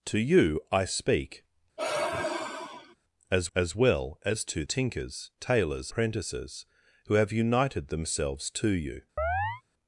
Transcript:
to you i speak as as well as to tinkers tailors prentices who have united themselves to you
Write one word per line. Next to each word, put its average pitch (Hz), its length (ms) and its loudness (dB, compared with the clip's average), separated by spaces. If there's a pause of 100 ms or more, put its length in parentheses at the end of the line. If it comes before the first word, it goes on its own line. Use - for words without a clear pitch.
to 113 140 0
you 113 420 6 (100)
i 95 140 4
speak - 600 -2 (1900)
as 92 240 0
as 90 200 0
well 85 480 2
as 107 220 -2
to 76 200 -4
tinkers 73 680 -4 (100)
tailors 78 520 0
prentices 107 760 -4 (420)
who 107 80 2
have 104 180 4
united 113 560 2
themselves 78 640 -2
to - 180 0
you 76 320 -2 (840)